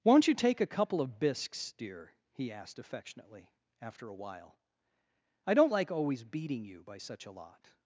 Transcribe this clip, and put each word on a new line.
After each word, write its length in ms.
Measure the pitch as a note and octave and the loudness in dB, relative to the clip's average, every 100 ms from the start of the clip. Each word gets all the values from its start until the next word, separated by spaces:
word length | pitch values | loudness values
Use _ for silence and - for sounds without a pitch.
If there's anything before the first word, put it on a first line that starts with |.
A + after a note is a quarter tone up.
"Won't 240 | A3 C#4+ D4+ | 10 8 8
you 60 | |
take 260 | C#4 A#3+ A#3+ | 4 2 2
a 60 | |
couple 340 | G#3 - G#3 F3 | -2 0 0 0
of 200 | C3 G#2+ | -2 0
bisques, 540 | D3+ B2+ - - - | 0 0 -8 -10 -12
dear?" 420 | _ A2 F2+ D#2+ _ _ | _ -10 -10 -16 _ _
he 180 | - B2+ | -8 -8
asked 280 | G#2 - - | -8 -14 -16
affectionately, 720 | - A#2+ - - G2+ G#2 F2+ _ _ _ | -12 -12 -12 -18 -18 -20 -20 _ _ _
after 300 | A2+ - A2+ | -14 -12 -14
a 60 | |
while. 420 | G2 G2+ F2+ E2+ _ _ _ _ _ _ _ _ _ | -12 -12 -12 -16 _ _ _ _ _ _ _ _ _
"I 80 | - | 2
don't 200 | A3 D#4 | 4 6
like 180 | G#3 F#3 | 4 0
always 340 | E3 D3 C3 | 0 0 0
beating 400 | A2+ D#3 D#3 B2 | -4 -8 -4 -6
you 200 | G#2 F2+ | -6 -14
by 160 | F2+ G2+ | -16 -16
such 260 | - G#2+ | -14 -12
a 60 | G#2 | -14
lot." 400 | F#2+ E2+ - - _ | -16 -18 -20 -20 _